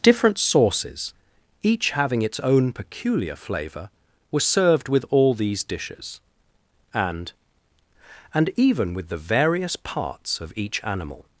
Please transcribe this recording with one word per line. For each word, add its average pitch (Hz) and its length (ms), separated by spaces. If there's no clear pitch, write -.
Different 233 360
sauces, - 720
each 220 300
having 127 320
its - 160
own 131 320
peculiar 113 640
flavour, 80 560
were 151 80
served 170 500
with 135 220
all 135 240
these 104 280
dishes, - 580
and 87 420
and 156 220
even 160 380
with 90 160
the 87 80
various 151 580
parts - 640
of - 160
each 104 280
animal. 85 420